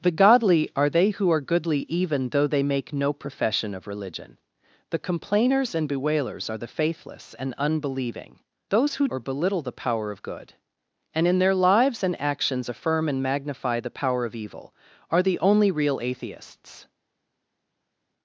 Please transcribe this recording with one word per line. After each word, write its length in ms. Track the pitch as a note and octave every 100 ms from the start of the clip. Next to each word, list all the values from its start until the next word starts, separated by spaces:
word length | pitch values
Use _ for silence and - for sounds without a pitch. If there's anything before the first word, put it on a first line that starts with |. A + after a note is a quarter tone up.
The 100 | F3+
"godly" 560 | D#3+ G3+ A#3+ A3+ E3+ D3+
are 140 | - D3
they 220 | D#3+ G3+
who 180 | - F#3+
are 100 | D#3+
goodly 440 | C3+ F3 D#3+ D3 B2+
even 420 | F3 F3+ C#3+ B2+
though 180 | C#3+ D3
they 160 | C#3+
make 280 | C#3+ C#3 -
no 220 | C#3+ C#3+
profession 640 | C#3+ D#3 - A#2 - G#2+
of 100 | F#2+
religion. 540 | G2+ G2+ G2 D#2 - A#1 _ _ _ _ _
The 80 | E3
complainers 800 | - E3+ - G#3 B3 C4+ C4
and 120 | D#3+ D3
bewailers 640 | C#3 C#3+ D#3 A#2+ F2 -
are 80 | A2
the 100 | A2+
faithless 680 | - D#3 E3 G#2+ - -
and 180 | - C3+
unbelieving. 840 | - D3 D#3 C#3 C3 B2 F#2 - - _ _ _
Those 260 | G#3 C#4+
who 120 | - C4+
or 140 | C3
belittle 420 | A#2+ C3+ F3+ F#3+
the 100 | C3
power 400 | - B2+ A2+ G#2+
of 140 | G2+
good, 320 | - E2+ - _ _ _ _ _ _
and 140 | D#3+ E3+
in 100 | F#3
their 160 | F#3+
lives 500 | F#3+ F3+ G#3 C4+ A#3
and 160 | F#3 E3+
actions 500 | D3 C#3+ - B2+ B2
affirm 380 | A#2 D#3+ D#3+ D#3+
and 140 | C3+
magnify 600 | C3+ C#3+ C#3+ C3+ C3 A#2
the 100 | A2+
power 340 | - C3+ B2+
of 100 | A#2
evil, 380 | A2+ G#2+ - - _ _ _ _
are 100 | F3
the 180 | F#3 F3+
only 320 | F#3+ G#3 G#3
real 300 | D3+ D3 C3+
atheists. 840 | B2+ B2+ A2+ F2 - - - - - _ _ _ _ _ _ _ _ _ _ _ _ _